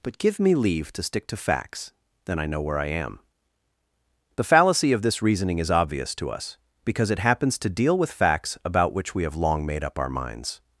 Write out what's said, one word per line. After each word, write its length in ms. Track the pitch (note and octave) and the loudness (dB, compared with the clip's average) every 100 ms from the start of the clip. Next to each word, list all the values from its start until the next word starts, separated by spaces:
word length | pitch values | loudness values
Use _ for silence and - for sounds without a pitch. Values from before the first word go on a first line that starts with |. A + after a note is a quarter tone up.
But 140 | B2+ - | -10 0
give 220 | G#3 G#3 | 0 4
me 160 | F#3+ | 4
leave 360 | D#3+ G#2+ E2 D#2 | 4 4 0 -4
to 100 | - | -8
stick 240 | F2+ - - | -6 -6 -8
to 100 | A2 | -6
facts; 540 | - C#2 - - - _ _ _ | -2 -2 -4 -14 -16 _ _ _
then 140 | - E2+ | -6 -4
I 60 | |
know 160 | D2+ D2+ | -2 -4
where 180 | D2+ D2 | -4 -4
I 80 | D2 | -4
am." 320 | D#2 B1+ G1+ _ _ _ _ _ _ _ _ _ _ _ | -4 -6 -12 _ _ _ _ _ _ _ _ _ _ _
The 80 | - | -6
fallacy 480 | A#2 D#3+ F#3 E3+ D3 | 6 6 6 4 2
of 100 | A#2 | 2
this 200 | A2+ - | 2 2
reasoning 380 | A2 G2+ F#2 E2+ | 2 2 0 0
is 100 | E2 | 2
obvious 460 | E2+ D#2+ C#2 B1+ | 2 2 -2 -8
to 140 | - C2+ | -8 -8
us, 280 | G1+ - - _ _ | -8 -12 -16 _ _
because 260 | - G#2+ G#2+ | -6 -2 0
it 80 | G2 | 2
happens 380 | A2+ A#2+ C#3 - | 2 2 0 -2
to 100 | A2 | -4
deal 280 | F2+ C3 F#3 | 0 0 2
with 140 | D#3+ | -2
facts 460 | - F2+ D2+ - - | 2 2 2 -4 -8
about 300 | F2+ F2 F2 | -2 0 2
which 200 | F#2+ - | 0 -4
we 100 | G2 | -4
have 120 | E2 | -4
long 300 | D#2 D#2+ D#2 | -2 0 0
made 180 | D2+ D2 | -2 -4
up 160 | D2 - | -6 -6
our 100 | C2 | -4
minds. 520 | C2 B1 A1+ - - _ _ | -4 -8 -10 -12 -14 _ _